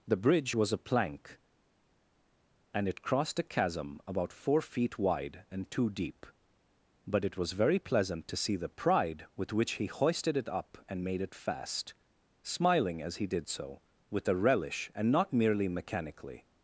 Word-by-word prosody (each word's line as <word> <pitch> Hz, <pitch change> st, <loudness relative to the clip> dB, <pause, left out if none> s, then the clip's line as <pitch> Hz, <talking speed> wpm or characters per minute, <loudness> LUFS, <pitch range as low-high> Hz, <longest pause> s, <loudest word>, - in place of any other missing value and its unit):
The 110 Hz, -1 st, +3 dB
bridge 130 Hz, -, +4 dB
was 110 Hz, -2 st, +3 dB
a 110 Hz, -, +2 dB
plank, 105 Hz, -, -1 dB, 1.3 s
and 100 Hz, -1 st, 0 dB
it 95 Hz, -, -3 dB
crossed 145 Hz, +6 st, 0 dB
a -, -, +2 dB
chasm 85 Hz, -, -2 dB
about 90 Hz, -, -2 dB
four 145 Hz, +3 st, +2 dB
feet 120 Hz, -6 st, -2 dB
wide 70 Hz, -8 st, -1 dB
and 95 Hz, 0 st, -7 dB
two 120 Hz, -3 st, +2 dB
deep. 100 Hz, -, -6 dB, 0.8 s
But -, -, +1 dB
it 95 Hz, -, -3 dB
was 90 Hz, -1 st, -1 dB
very 110 Hz, -, +4 dB
pleasant 95 Hz, -, 0 dB
to -, -, -6 dB
see -, -, +2 dB
the -, -, -5 dB
pride 80 Hz, -1 st, +2 dB
with 95 Hz, +1 st, -5 dB
which 110 Hz, +2 st, +2 dB
he 105 Hz, -, -2 dB
hoisted 160 Hz, -, +1 dB
it 135 Hz, -, -1 dB
up -, -, -5 dB
and 95 Hz, -2 st, -5 dB
made 95 Hz, +1 st, -2 dB
it 95 Hz, -, -6 dB
fast; -, -, -4 dB, 0.5 s
smiling 165 Hz, -, +2 dB
as -, -, -5 dB
he -, -, -2 dB
did -, -, -3 dB
so, 70 Hz, 0 st, -5 dB, 0.3 s
with -, -, -3 dB
a -, -, +4 dB
relish 90 Hz, -, +2 dB
and 110 Hz, +3 st, +2 dB
not 190 Hz, +7 st, +4 dB
merely 110 Hz, -5 st, +4 dB
mechanically. 90 Hz, -1 st, -6 dB
100 Hz, 175 wpm, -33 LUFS, 90-125 Hz, 1.3 s, bridge